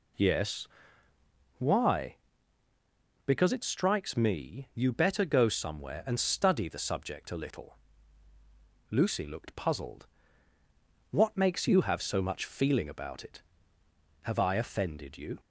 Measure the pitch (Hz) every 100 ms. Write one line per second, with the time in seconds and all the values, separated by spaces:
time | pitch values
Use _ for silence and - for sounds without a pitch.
0 | _ - 95 78 104 - - - - _
1 | _ _ _ _ _ _ 127 214 233 87
2 | 67 - _ _ _ _ _ _ _ _
3 | _ _ - 135 180 254 - - 185 208
4 | - - 113 85 65 107 135 - 127 120
5 | 175 - 175 135 113 - 85 76 69 76
6 | - 120 - - 190 143 82 71 - 78
7 | - 71 - 85 76 - - - _ _
8 | - - - - - - - _ _ 110
9 | 196 - 73 78 - - - 156 65 50
10 | - _ _ _ _ _ _ _ _ _
11 | _ 131 214 - 190 180 - 113 98 87
12 | - 98 95 - - - 139 131 76 67
13 | 69 65 - - _ _ _ _ _ _
14 | _ _ - 110 92 98 113 - 92 76
15 | 69 69 76 - _